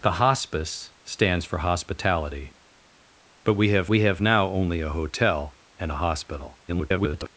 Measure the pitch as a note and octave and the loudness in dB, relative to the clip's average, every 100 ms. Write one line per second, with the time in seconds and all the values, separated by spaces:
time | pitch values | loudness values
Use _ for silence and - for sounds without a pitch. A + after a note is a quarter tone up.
0 | G#2+ F2 B2+ C3+ - D#2 D#2+ - - _ | 0 4 2 2 -4 -6 -6 -10 -14 _
1 | - - G2+ F2+ - E2 E2+ F2 - E2+ | -16 0 2 2 -2 -4 0 -2 -4 -2
2 | G2 F2 D2 C#2+ C2 - _ _ _ _ | 0 0 -2 -8 -12 -18 _ _ _ _
3 | _ _ _ _ - G2+ G#2 G2+ F2+ G#2+ | _ _ _ _ -2 2 4 2 4 4
4 | G#2 F2+ G#2+ A2+ F#2+ F#2+ F#2 E2 D#2 D2+ | 4 2 4 4 2 0 0 0 -2 -4
5 | D#2 - A2 D#2 D2+ - _ - E2 D2 | -4 0 2 2 -4 -14 _ -10 -6 -2
6 | E2+ D2+ - D2 C#2+ - - F2 F#2 F#2 | -2 -2 -6 -12 -12 -16 -6 -4 0 0
7 | F#2+ E2 - | 0 -2 -8